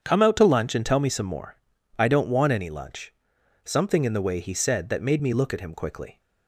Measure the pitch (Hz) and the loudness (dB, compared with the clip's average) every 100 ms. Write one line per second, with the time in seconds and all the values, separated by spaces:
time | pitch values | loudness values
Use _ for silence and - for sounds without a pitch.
0 | - 185 220 214 214 123 113 120 113 135 | 0 4 4 6 6 4 0 -4 0 0
1 | 139 - 98 76 - _ _ _ _ - | 0 -4 -6 -8 -12 _ _ _ _ 0
2 | 117 143 117 123 147 110 85 76 65 - | 2 4 2 0 2 0 -4 -10 -12 -14
3 | - _ _ _ _ _ - 139 196 175 | -16 _ _ _ _ _ -4 -2 2 0
4 | 127 104 95 90 90 92 - 113 87 110 | 2 0 -2 -2 -6 -4 -2 -2 -2 -4
5 | 120 151 139 117 135 90 90 80 80 - | -2 0 0 0 -2 -4 -10 -8 -8 -8
6 | - _ _ _ | -14 _ _ _